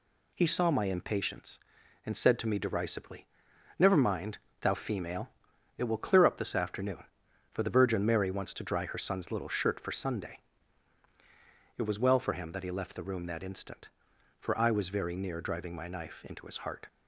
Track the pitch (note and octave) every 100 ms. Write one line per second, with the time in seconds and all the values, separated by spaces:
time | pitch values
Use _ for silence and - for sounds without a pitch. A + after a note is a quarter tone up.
0 | _ _ _ - E3 - F3 C3+ G2+ F2+
1 | - G2+ - - - - _ _ _ _
2 | - G#2+ C3 B2 A2+ G2+ F#2 F2+ F2 -
3 | - F#2 _ _ _ _ - - F#3+ F3+
4 | A2+ F2 G2+ - _ _ G2+ G2 - G2+
5 | E2+ F2+ B2+ _ _ _ _ - A#2+ A2
6 | - F#3+ D3+ - - G2 F2+ - G2 F2
7 | - _ _ _ _ - G#2+ A2+ B2+ G#2+
8 | G#2+ A2+ F#2+ G2 F#2 - F#2 F2+ F2+ -
9 | - F#2+ F2 G#2+ - - A2+ - - -
10 | C3+ A#2+ - - _ _ _ _ _ _
11 | _ _ _ _ - _ _ - G#2+ G#2
12 | B2+ C3 - E2+ E2 F#2 F2+ F#2 F2+ -
13 | F2 F#2 F2 E2 F#2 F#2+ - - - _
14 | _ _ _ _ - A2 A#2 G#2 F2+ G2+
15 | F2 F2+ F#2+ E2 E2 E2+ E2+ E2+ F2 F2+
16 | E2 - - D#2+ - - - E2+ - _